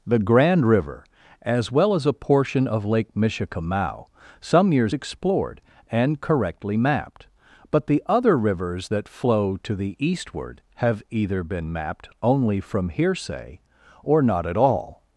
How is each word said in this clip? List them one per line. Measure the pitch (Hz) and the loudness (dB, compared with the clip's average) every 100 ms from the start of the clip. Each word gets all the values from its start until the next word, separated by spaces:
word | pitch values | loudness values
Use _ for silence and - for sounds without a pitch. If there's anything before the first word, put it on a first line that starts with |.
The | - 117 | 2 0
Grand | 101 117 156 185 | 4 4 6 4
River, | 113 107 71 60 _ _ _ _ | 4 2 2 -14 _ _ _ _
as | - 120 110 | -4 -4 0
well | 127 208 | 0 2
as | 185 | 2
a | 139 | 0
portion | 131 - 139 131 139 131 | -2 2 2 2 -2 0
of | 110 | -2
Lake | 101 113 107 | 0 -2 -2
Michikamau, | 104 110 - 101 - 82 95 85 55 - _ - - | -2 -2 -2 -8 -6 -4 -4 -4 -8 -18 _ -20 -20
some | - 165 196 | 2 4 4
years | 139 110 | 2 2
explored | 139 - - 185 185 71 - _ - _ | -2 -8 -6 -2 -2 -2 -8 _ -20 _
and | 113 131 151 | -2 0 -2
correctly | - 151 92 - 101 110 | 0 0 0 -4 -4 0
mapped; | 131 143 - - - _ _ - _ | 0 0 -4 -18 -20 _ _ -20 _
but | 151 - | -2 2
the | 147 - | 0 2
other | 220 247 135 | 2 4 2
rivers | 107 90 90 90 - | 2 -2 -4 -6 -4
that | 107 - | -6 -6
flow | - 123 107 101 95 | -4 2 2 2 -2
to | - 98 | -6 -4
the | 98 - | -6 -4
eastward | 151 180 - - 62 60 _ - | -4 -4 -6 -10 -10 -14 _ -2
have | 120 107 - | 0 0 -4
either | 113 101 95 | -2 -2 -2
been | 82 90 80 | -4 -6 -4
mapped | 82 78 - - _ | -6 -6 -10 -14 _
only | 117 139 117 98 | 0 2 2 0
from | - 107 90 | -2 -4 -2
hearsay | - 175 185 - 69 60 82 _ _ _ - | -2 -2 -2 -8 -12 -12 -20 _ _ _ -14
or | - 151 | 0 2
not | 127 90 85 | 4 2 0
at | 95 | 2
all. | 135 104 - - _ | 2 2 -6 -20 _